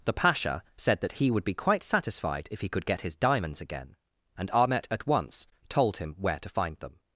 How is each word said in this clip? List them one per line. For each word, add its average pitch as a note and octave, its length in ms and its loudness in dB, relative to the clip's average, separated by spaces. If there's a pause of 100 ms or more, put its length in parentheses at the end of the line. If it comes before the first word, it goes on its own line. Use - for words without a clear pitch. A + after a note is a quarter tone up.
The - 80 0
Pasha E2+ 500 0 (140)
said - 240 2
that F#2 120 -4
he C3+ 160 2
would G#2+ 140 2
be G2 100 0
quite F#3+ 300 0
satisfied E2 680 0
if G#2+ 100 -8
he G2 80 -4
could - 180 -2
get F#2+ 140 0
his E2+ 140 -4
diamonds A2+ 460 0
again, C#2 340 -10 (420)
and F#2 140 -4
Ahmet B2 380 4
at - 160 -4
once A2 420 0 (220)
told A#2+ 280 2
him D#2 200 -6
where F#2 220 0
to - 100 -12
find E2 300 -2
them. - 220 -12 (140)